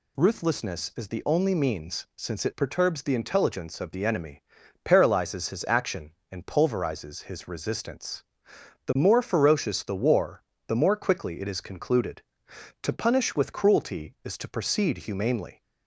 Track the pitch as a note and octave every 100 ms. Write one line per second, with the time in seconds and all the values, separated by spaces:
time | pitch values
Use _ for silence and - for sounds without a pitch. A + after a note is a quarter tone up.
0 | _ - F3+ A#3 E3 - G#2 F2 - -
1 | G#2+ A#2 - E3+ F#3+ F3+ C#3 F#2+ D#2+ -
2 | - - - G#2+ B2+ - C3+ - F3+ D#3
3 | - B2 A2+ G3 D3+ F#2+ E2 - F2 F#2
4 | G#2 G2+ D#2 C#2 _ _ - _ - F#3
5 | C#3 G2 F2 F#2+ - F#2 - A#2+ B2 F#2
6 | D#2 _ _ F#2 - C#3+ D#3 G#2+ E2 D#2+
7 | D#2+ D2 - F2+ - E2+ A2 A2 - D2+
8 | - - _ _ _ - - _ - C3
9 | E3+ A#3 A#3 E3 C#3+ D#3 - F#2+ - F#2+
10 | C3+ A#2 E2 F#2 _ _ - A2+ E3 G#3
11 | - F3+ F#2+ D#2 G2 F#2 - F#2+ - B2
12 | F#2 - _ _ _ - - _ - C3+
13 | A3+ C4 - D3+ B2+ - G3+ F#3 - F2
14 | D#2 _ - - - - - - G3+ F#2
15 | - F#2+ A2+ A#2+ F2 - _ _